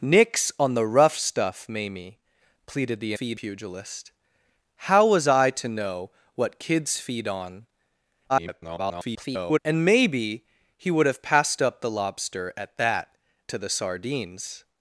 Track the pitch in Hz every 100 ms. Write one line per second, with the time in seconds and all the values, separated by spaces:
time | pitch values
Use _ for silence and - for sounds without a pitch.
0 | 131 185 226 - - - 139 120 110 120
1 | 156 - - - 95 - - 110 104 95
2 | 87 107 _ _ _ _ - 143 127 110
3 | 110 104 120 110 110 98 107 92 98 -
4 | - _ _ _ _ _ _ _ - 196
5 | 220 190 143 131 131 131 127 110 101 90
6 | 95 _ _ - 117 _ - 160 147 -
7 | - 117 107 95 90 92 113 _ _ _
8 | _ _ _ 135 170 - 82 85 95 87
9 | 123 110 - 127 87 156 156 160 165 233
10 | 240 135 110 110 _ _ _ _ 185 160
11 | 143 127 - 147 147 - 131 - 120 107
12 | 98 98 - 95 90 95 98 - 117 101
13 | - _ _ _ - 117 98 - 98 90
14 | 110 139 90 92 - - _ _